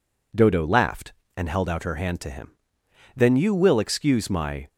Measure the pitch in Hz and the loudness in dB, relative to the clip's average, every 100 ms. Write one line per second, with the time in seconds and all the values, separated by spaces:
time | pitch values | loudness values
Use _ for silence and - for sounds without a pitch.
0 | _ _ _ 104 110 87 78 117 85 - | _ _ _ 2 4 4 0 2 0 -4
1 | - _ _ - 85 95 90 85 87 76 | -18 _ _ -8 -4 -2 -2 -4 -6 -6
2 | 92 87 - 71 - _ _ _ _ _ | -4 -6 -8 -14 -18 _ _ _ _ _
3 | _ - 123 127 202 190 190 120 104 - | _ 2 4 4 2 2 4 4 0 -2
4 | 151 123 - 90 73 71 69 | 0 0 0 -4 -4 -8 -12